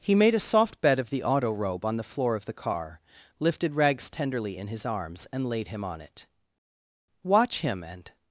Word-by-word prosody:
He 200 Hz, -, +4 dB
made 215 Hz, +3 st, +7 dB
a 225 Hz, -, +4 dB
soft 220 Hz, +2 st, +3 dB
bed 140 Hz, -3 st, +6 dB
of 130 Hz, -4 st, -4 dB
the 135 Hz, -2 st, -2 dB
auto 130 Hz, -4 st, +2 dB
robe 100 Hz, -2 st, -3 dB
on 110 Hz, +1 st, 0 dB
the 110 Hz, -1 st, -7 dB
floor 120 Hz, -2 st, 0 dB
of 105 Hz, -, -7 dB
the -, -, -9 dB
car, 80 Hz, -1 st, -5 dB, 0.4 s
lifted 165 Hz, -1 st, 0 dB
Rags 145 Hz, -4 st, +3 dB
tenderly 125 Hz, -, -4 dB
in 100 Hz, +2 st, -9 dB
his 110 Hz, 0 st, -7 dB
arms, 95 Hz, -4 st, -6 dB
and 130 Hz, -1 st, -3 dB
laid 115 Hz, -3 st, -3 dB
him 105 Hz, -2 st, -7 dB
on 85 Hz, -4 st, -7 dB
it. 75 Hz, -, -16 dB, 1.0 s
"Watch 210 Hz, +6 st, +4 dB
him, 100 Hz, -, -2 dB
and 90 Hz, +1 st, -14 dB
115 Hz, 210 wpm, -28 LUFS, 100-145 Hz, 1.0 s, made